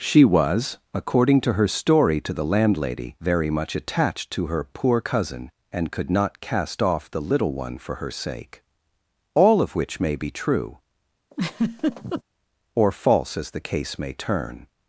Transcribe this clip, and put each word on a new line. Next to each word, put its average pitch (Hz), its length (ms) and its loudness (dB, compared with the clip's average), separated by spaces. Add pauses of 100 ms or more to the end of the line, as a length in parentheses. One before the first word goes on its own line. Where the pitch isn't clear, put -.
She 151 220 8
was, 87 540 2 (160)
according 127 460 4
to 120 120 0
her 101 140 2
story 113 540 2
to - 120 -6
the 73 120 -4
landlady, 76 760 0
very 82 300 0
much 78 240 -6
attached - 560 -4
to 87 160 -4
her 78 200 -4
poor 120 320 0
cousin, 76 540 -4 (220)
and 85 180 -2
could 73 180 -6
not 98 300 0
cast - 420 -4
off 90 300 -2
the 80 100 -4
little 92 300 0
one 64 260 -8
for - 180 -10
her 71 140 -8
sake." - 540 -10 (720)
"All 196 260 6
of - 140 -2
which 80 240 -2
may 80 160 0
be 73 160 -6
true" 65 460 -4 (2000)
"Or 107 140 4
false 92 460 2
as - 140 -6
the 82 100 -8
case - 380 -6
may 69 160 -8
turn." 60 520 -6 (220)